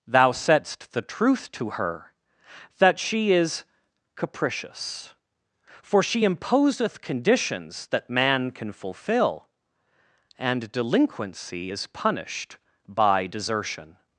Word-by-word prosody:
Thou 130 0 +7
saidst 130 +4 +1
the - - -1
truth 260 +4 0
to - - -6
her, - - -5 0.7
that 185 -1 +7
she 220 +1 +1
is 170 -3 +3 0.5
capricious - - -5 0.8
for 200 -1 +7
she 225 +3 +2
imposeth 240 - +2
conditions 120 - 0
that - - -3
man 130 0 +3
can 110 -4 -10
fulfill, 95 -2 -2 0.9
and 125 -3 -2
delinquency 110 - -1
is 100 +1 -5
punished - - -4 0.3
by 100 -3 +3
desertion. 95 -5 -5
125 Hz, 100 wpm, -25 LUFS, -, 0.9 s, Thou